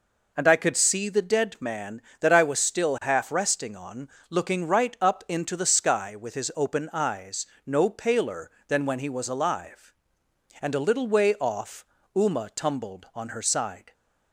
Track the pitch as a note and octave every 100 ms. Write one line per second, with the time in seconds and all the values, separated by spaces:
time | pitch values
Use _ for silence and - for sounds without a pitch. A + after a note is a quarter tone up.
0 | _ _ _ - D3 E3 E3+ E3 - G3
1 | G3+ G3+ F3+ A3 A3 - B2 G#2+ G2+ A2+
2 | - - D#3 E3+ D3+ C3+ - - E3 C3
3 | C#3 C3 - D#3+ G3 - A#2+ G2 F#2 A2+
4 | C#3 - _ E3 F3 F#3 D#3+ G3+ B3 -
5 | F#3 G3 - E3 E3 F3+ F3 - E3 A2+
6 | G2+ G#2+ A#2 C#3 B2 - C#3 D3 D#3 E3
7 | C#3+ G2 F#2+ - - _ - C#3 G3+ -
8 | A#3 A#3+ C#3 F2 D#2+ _ _ C#3+ C#3 B2+
9 | C#3+ B2+ A#2+ C3 E3 A2+ F2 - _ _
10 | _ _ _ _ _ - D3 C#3 D3+ A#3+
11 | A#3+ G#3 G3+ G#3 B2+ G#2 - - _ _
12 | _ F#3+ G#3 C#3 G#2 - D#3 C#3 A2 F#2+
13 | - A#2 A2+ A2+ - D3 A2 F2+ - _
14 | _ _ _